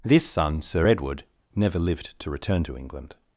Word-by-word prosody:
This 160 Hz, +3 st, +7 dB
son, 80 Hz, -, +1 dB
Sir 85 Hz, +4 st, +2 dB
Edward, 70 Hz, -11 st, +2 dB, 0.3 s
never 100 Hz, -4 st, +1 dB
lived 85 Hz, 0 st, -3 dB
to -, -, -8 dB
return 90 Hz, -4 st, -1 dB
to 65 Hz, -, -10 dB
England. 65 Hz, 0 st, -14 dB
85 Hz, 180 wpm, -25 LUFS, 75-100 Hz, 0.3 s, This